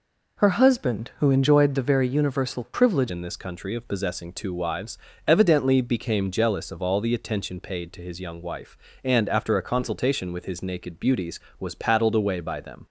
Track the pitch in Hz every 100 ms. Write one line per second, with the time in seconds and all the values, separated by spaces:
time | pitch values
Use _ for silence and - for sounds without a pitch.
0 | _ _ _ _ 202 180 262 247 127 117
1 | 120 - 143 135 135 147 147 139 127 135
2 | 127 139 147 131 127 - 113 - 247 165
3 | 123 87 87 - 92 87 95 117 - 98
4 | 92 - 87 - 98 90 85 82 107 -
5 | - - - 175 180 151 131 131 120 120
6 | - 104 98 101 113 92 - 87 90 98
7 | 113 117 - 104 - 90 - 90 85 -
8 | 87 85 87 85 85 76 - - - -
9 | 127 123 107 107 - 101 - 123 123 95
10 | 127 139 90 87 - 85 92 92 92 82
11 | 117 135 82 - - - 92 - - 110
12 | 113 107 101 92 80 76 71 60 -